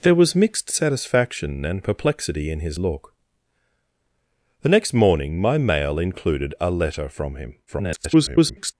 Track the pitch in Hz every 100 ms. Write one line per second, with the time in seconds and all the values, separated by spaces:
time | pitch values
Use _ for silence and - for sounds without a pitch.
0 | 175 175 170 175 220 - - - 156 135
1 | - 123 120 - 73 69 73 95 - 104
2 | - 151 - 76 76 78 82 80 90 73
3 | - _ _ _ _ _ _ _ _ _
4 | _ _ _ _ _ _ 143 143 - 120
5 | 104 80 71 85 107 156 123 76 71 76
6 | 90 90 87 73 71 - 87 87 78 -
7 | 71 - 73 67 64 - _ - 95 78
8 | - 160 143 - 156 - -